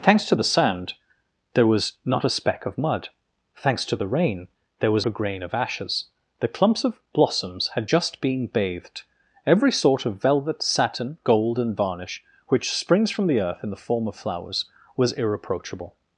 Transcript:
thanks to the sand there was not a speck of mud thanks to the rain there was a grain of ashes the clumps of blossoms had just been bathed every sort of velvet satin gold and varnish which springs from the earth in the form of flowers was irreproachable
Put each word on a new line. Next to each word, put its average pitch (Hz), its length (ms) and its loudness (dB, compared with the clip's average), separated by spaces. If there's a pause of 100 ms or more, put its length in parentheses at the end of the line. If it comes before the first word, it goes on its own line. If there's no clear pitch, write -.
thanks 208 240 6
to - 100 4
the 113 80 0
sand 95 500 0 (600)
there 117 140 6
was 110 260 2 (100)
not 127 220 0
a 175 40 4
speck - 360 -2
of 98 100 -6
mud 131 340 -4 (460)
thanks - 300 -2
to - 100 -2
the 101 120 -4
rain 104 400 -2 (320)
there 110 120 2
was 107 140 2
a 113 60 0
grain 101 320 -4
of 87 100 -8
ashes - 520 -4 (340)
the 120 80 0
clumps 214 360 2
of 247 140 -2 (160)
blossoms 95 640 0
had 113 120 -2
just - 360 0
been 131 260 -2
bathed 92 540 -4 (440)
every 226 280 4
sort 135 320 2
of 98 160 -4
velvet 143 400 0
satin 131 640 -2
gold 117 340 2
and 113 160 0
varnish 92 480 -4 (240)
which - 240 0
springs 208 400 2
from 196 160 0
the 123 140 2
earth 90 200 -4
in 104 100 -6
the - 120 -12
form 117 240 -2
of 98 80 -8
flowers 90 480 -6 (320)
was 123 160 2
irreproachable 98 840 -6 (200)